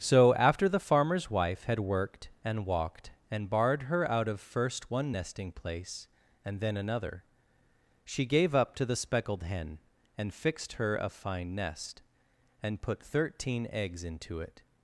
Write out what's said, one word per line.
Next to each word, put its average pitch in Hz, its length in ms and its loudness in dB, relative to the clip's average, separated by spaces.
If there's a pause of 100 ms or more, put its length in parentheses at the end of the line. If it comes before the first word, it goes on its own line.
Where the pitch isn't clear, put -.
So, 123 300 10
after 143 340 4
the 185 120 2
farmer's 160 500 2
wife 92 360 0
had 113 140 0
worked 98 500 -2 (140)
and 110 220 -4
walked, 85 460 -2 (180)
and 104 220 -6
barred 123 320 2
her 160 260 -2
out 113 180 0
of 104 140 -6
first - 480 -4
one 135 240 -2
nesting 95 400 -6
place - 560 -8 (380)
and 101 160 -6
then 107 160 0
another, 101 480 -4 (800)
she - 180 -2
gave 147 320 4
up 123 200 4
to 135 100 0
the 120 100 0
Speckled 104 480 -2
Hen 80 340 -4 (400)
and 104 160 -4
fixed - 400 -4
her 107 220 0
a 95 140 -4
fine 90 440 -6
nest 92 480 -6 (600)
and 107 160 -2
put - 240 -6
thirteen 131 720 -2
eggs 87 280 -4
into 82 380 -8
it. - 220 -12 (220)